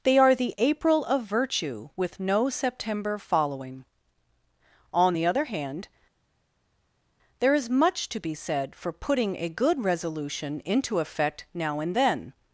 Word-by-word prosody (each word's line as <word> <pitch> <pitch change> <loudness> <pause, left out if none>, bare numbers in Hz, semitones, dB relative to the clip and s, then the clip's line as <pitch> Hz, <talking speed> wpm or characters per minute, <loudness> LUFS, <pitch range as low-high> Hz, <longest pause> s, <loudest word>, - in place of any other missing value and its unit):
They 260 0 +5
are 265 -1 +9
the 250 -1 -2
April 305 +6 +3
of 265 -2 0
virtue 195 - -2
with 180 -1 -4
no 200 +7 +2
September 215 -6 -3
following. 135 -7 -2 1.1
On 180 +1 +4
the 170 -1 0
other 275 +13 +2
hand, 155 - -6 1.5
there 265 +3 +5
is 285 -5 +1
much 330 +8 +3
to 225 - -5
be 160 -4 -5
said 145 -3 -4
for 175 - -6
putting 220 - -1
a 170 - -4
good 260 - +1
resolution 155 -5 -3
into 210 - 0
effect 150 -1 -2
now 155 -4 -3
and 170 +6 -3
then. 265 +1 +2
195 Hz, 145 wpm, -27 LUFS, 155-260 Hz, 1.5 s, are